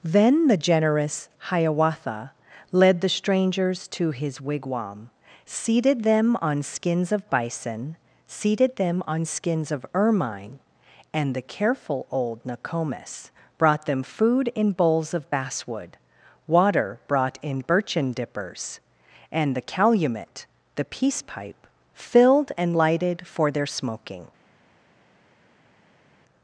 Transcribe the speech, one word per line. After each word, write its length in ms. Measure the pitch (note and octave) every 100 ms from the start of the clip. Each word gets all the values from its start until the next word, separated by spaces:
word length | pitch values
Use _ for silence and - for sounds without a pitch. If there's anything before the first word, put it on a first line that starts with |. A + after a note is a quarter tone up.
Then 440 | E3 G3 A3 D4+ D#4+
the 100 | F#3
generous 720 | F3 D#3+ D#3 D3+ D3+ - - _
Hiawatha 920 | - F3 D#3+ D3+ D#3+ D#3 C3 G#2+ B2 _ _ - -
Led 280 | F3+ F#3 F3+
the 80 | F#3+
strangers 800 | - - F#3+ F#3 F#3 F#3 F3+ -
to 220 | - E3
his 280 | B2+ C#3+ C3
wigwam, 720 | C#3 D3 C3+ B2 G#2 G#2 A#2 _ _ -
Seated 580 | - - - A#3 B3+ C4
them 340 | A3 A3 A3+ A#3+
on 220 | D#3+ D3
skins 480 | C#3+ - F3 E3+ F3
of 180 | G#3 -
bison, 680 | C3 A#2 - A#2+ A2 C#3 E3 _ _
Seated 520 | _ - G#3 G#3+ B3+ B3+
them 260 | F3+ F3 -
on 180 | D#3+
skins 460 | D#3+ - E3+ D#3+ D3+
of 120 | D3 -
ermine, 680 | F#3 A3 G#3 B2+ G2+ G2+ C#3 _ _ _ - _
And 220 | D#3 C#3+
the 60 | B2+
careful 680 | - - G#3 C4 - C3+ -
old 280 | C3+ A#2+ A2+
Nokomis 880 | B2+ A#2+ - E3 D#3+ G#2+ - - - _ _ _
Brought 300 | D#3+ D3+ -
them 160 | C3+
food 480 | B2+ - A3 B3+ B3
in 160 | - G#3+
bowls 420 | F#3 E3+ D#3+ D#3
of 160 | E3+ D3
basswood, 680 | C#3 C3 - - A2 F2 - _ _ _ _ -
Water 520 | E3+ G3 E3 G2+ A#2 -
brought 320 | C#3 C3 -
in 220 | D3+ C3+
birchen 500 | B2+ F3+ - E3+ C3+
dippers, 680 | A#2+ A#2 - F2+ - - - _ _ _ - -
And 240 | D#3+ D3 B2+
the 60 |
calumet, 840 | - - G#3+ A3 D3 A2 F#2 - - _ _
the 100 | -
peace 380 | C#3+ - C4+ -
pipe, 440 | - - G2+ - _ _ _
Filled 580 | - - A#3+ B3 C#4 C#4
and 220 | - F3
lighted 500 | E3+ D#3+ E3 F3+ E3+
for 240 | - - D3+
their 180 | D3 C#3+
smoking. 600 | - B2+ A2 - F2+ D#2+ _ _ _ _ _ _ _ _ _ _ _ _ _ _ _ _ _ _ _ _ _